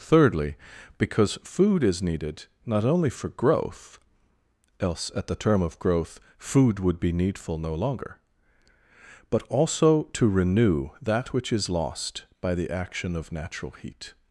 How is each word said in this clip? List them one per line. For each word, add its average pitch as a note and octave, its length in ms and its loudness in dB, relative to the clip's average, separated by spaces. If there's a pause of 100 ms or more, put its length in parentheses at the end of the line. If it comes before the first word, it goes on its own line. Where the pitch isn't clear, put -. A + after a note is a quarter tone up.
Thirdly, E2+ 560 4 (400)
because - 460 2
food F#3 400 2
is F#2 180 2
needed D#2 460 -4 (180)
not G#2+ 180 0
only D#3 260 2
for - 200 -8
growth, - 720 -2 (800)
else F2 360 -4
at G2 120 -6
the F2 100 -4
term G#2 240 2
of E2 180 -4
growth, E2+ 400 -2 (180)
food A#2+ 420 2
would F2+ 200 0
be F2 140 0
needful F2 460 -4
no D#2+ 160 -6
longer; A2+ 440 -8 (1080)
but A2 140 0
also D#3 680 2
to A#2+ 160 2
renew F#2 720 2
that A2 320 -4
which B2+ 180 -4
is G2+ 200 -2
lost - 560 -6 (160)
by F2+ 100 -2
the F2 160 -2
action F2+ 480 -6
of D#2+ 160 -8
natural D#2+ 380 -10
heat. - 420 -16 (180)